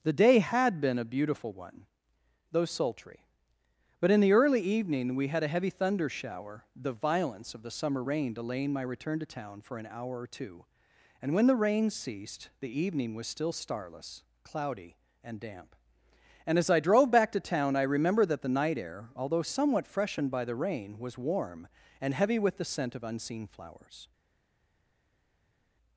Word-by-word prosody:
The 155 -1 +1
day 230 - +9
had 235 -5 +2
been 130 -3 +1
a 120 - -3
beautiful 130 -2 -2
one, 90 -3 -17 0.7
though 170 +1 +2
sultry; 165 -9 -5 0.7
but 175 - +3
in 210 +1 +7
the 200 -1 +6
early 250 +3 +7
evening 165 - -1
we 140 +1 0
had 160 +2 -1
a 150 +1 -2
heavy 180 +2 0
thunder 190 -3 -1
shower, 105 -1 -10
the 135 +2 -5
violence 150 -1 -2
of 120 - -15
the 120 - -11
summer 135 +1 -3
rain 140 -1 -2
delaying 125 +5 -4
my 135 -1 -3
return 140 +5 -5
to 155 - -8
town 100 -1 -13
for 115 +3 -11
an 110 -1 -11
hour 120 +2 -9
or 120 - -10
two; 90 -6 -13 0.5
and 140 +6 -2
when 220 +5 +6
the 265 -1 +6
rain 215 0 +2
ceased, 110 - -9
the 135 -3 -8
evening 140 - -3
was 115 - -8
still 160 +2 -3
starless, - - -9 0.2
cloudy, 125 - -7 0.2
and 115 -3 -12
damp; 105 -6 -14 0.7
and 160 +2 +3
as 175 +2 +2
I 170 - +7
drove 225 - +6
back 230 -2 +6
to 200 - -1
town 140 -5 -1
I 135 - +2
remember 165 +11 +3
that 155 -6 -2
the 130 -1 -2
night 155 +3 0
air, 100 +8 -11
although 165 +6 -1
somewhat 280 - +1
freshened 195 -9 -2
by 125 -2 -3
the 120 0 -5
rain, 110 - -5
was 125 0 -9
warm, 125 - -4 0.3
and 135 0 -2
heavy 225 +4 +2
with 195 -2 +1
the 175 - -5
scent 135 -5 -4
of 130 - -10
unseen 115 -1 -8
flowers. - - -18
140 Hz, 180 wpm, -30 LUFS, 120-180 Hz, 0.7 s, day